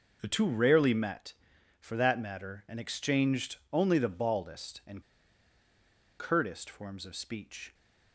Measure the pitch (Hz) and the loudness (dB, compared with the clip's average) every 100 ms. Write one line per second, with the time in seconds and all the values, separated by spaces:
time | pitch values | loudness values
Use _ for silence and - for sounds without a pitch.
0 | _ _ 104 - 208 113 123 156 139 110 | _ _ -4 0 2 4 8 8 6 2
1 | 104 90 - - _ _ _ _ - 117 | 0 -6 -14 -20 _ _ _ _ -8 2
2 | 127 117 107 95 95 101 - 113 113 - | 2 2 -4 -8 -10 -14 -12 -10 -8 -6
3 | - 139 135 131 - - _ 151 190 165 | 0 2 2 0 -4 -12 _ 0 2 2
4 | 117 87 117 107 85 80 - - - 98 | 2 0 0 0 -4 -14 -14 -16 -16 -16
5 | _ _ _ _ _ _ _ _ _ _ | _ _ _ _ _ _ _ _ _ _
6 | _ _ - 165 110 - - - 101 95 | _ _ 0 2 2 -6 -14 -14 -12 -12
7 | 92 87 - 113 - - - _ _ _ | -12 -14 -10 -10 -10 -16 -16 _ _ _
8 | _ | _